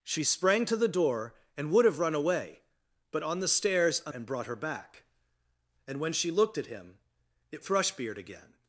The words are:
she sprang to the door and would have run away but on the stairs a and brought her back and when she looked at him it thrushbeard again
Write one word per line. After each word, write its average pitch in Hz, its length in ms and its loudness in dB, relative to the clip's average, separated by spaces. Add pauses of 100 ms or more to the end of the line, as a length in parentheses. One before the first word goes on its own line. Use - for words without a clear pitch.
she - 200 -4
sprang 196 420 4
to 226 120 0
the 226 100 2
door 131 460 0 (220)
and 151 160 -4
would 233 140 6
have 160 140 4
run 165 160 0
away 147 440 -2 (520)
but 156 120 -4
on 165 160 -4
the 185 80 -2
stairs 180 580 2
a 147 80 -8
and 131 180 -10
brought 120 220 -6
her 120 100 -6
back 127 460 -8 (840)
and 139 140 -6
when 160 100 -2
she 165 200 -2
looked 208 260 2
at 139 80 -4
him 92 320 -14 (520)
it - 140 -14
thrushbeard 131 580 -2
again 92 380 -16 (140)